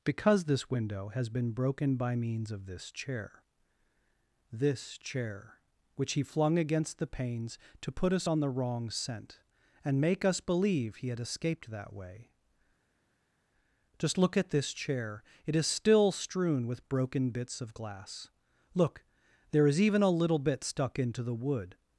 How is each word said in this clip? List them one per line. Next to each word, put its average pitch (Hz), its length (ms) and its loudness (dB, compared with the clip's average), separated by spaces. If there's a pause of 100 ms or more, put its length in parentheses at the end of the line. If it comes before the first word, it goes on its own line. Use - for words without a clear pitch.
"Because 196 420 2
this 143 240 0
window 104 400 -2
has 117 200 -2
been 120 220 -2
broken 135 440 0
by 123 200 -2
means 113 360 -2
of 98 140 -8
this 92 260 -12
chair: - 520 -10 (1080)
this 127 460 -2
chair, 110 640 -8 (360)
which - 180 -2
he 143 100 2
flung 156 340 2
against 160 400 0
the 165 80 -2
panes 120 540 -6 (220)
to - 100 -6
put 180 200 2
us 180 160 0
on 160 140 2
the 143 100 0
wrong 123 400 -2
scent, 107 520 -10 (420)
and 139 160 2
make 175 240 2
us 185 160 2
believe 175 560 0
he 127 140 -8
had 120 100 -6
escaped 156 500 -6
that 104 220 -10
way! 101 380 -16 (1700)
Just - 180 -2
look 180 220 4
at 180 100 0
this 143 240 0
chair! 113 500 -6 (220)
It 151 100 -2
is 160 120 4
still 214 460 6
strewn 160 540 -2
with 120 220 -6
broken 131 420 0
bits 120 300 -8
of 113 140 -10
glass... 101 560 -12 (440)
look, 175 300 0 (480)
there 151 140 8
is 147 160 4
even 208 200 6
a 196 60 6
little 165 300 4
bit 139 260 -2
stuck - 340 -4
into 123 240 -2
the 120 120 -2
wood!" 117 420 -4 (220)